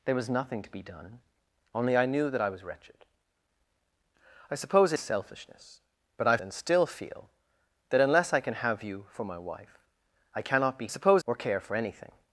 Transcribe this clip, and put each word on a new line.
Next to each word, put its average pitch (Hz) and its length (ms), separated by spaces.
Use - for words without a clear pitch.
There 135 100
was 123 140
nothing 127 340
to - 60
be 98 120
done, 92 380
only 123 220
I 123 100
knew 143 240
that 131 120
I 101 80
was 95 140
wretched. - 420
I 151 60
suppose 196 360
it 156 80
selfishness, - 800
but 113 120
I 117 100
and 95 140
still 175 320
feel, - 440
that 131 100
unless 147 340
I 147 60
can 127 140
have 110 300
you 98 260
for - 160
my 92 120
wife, 87 420
I 113 80
cannot 135 380
be 113 80
suppose 190 380
or - 100
care 101 240
for 98 160
anything. - 360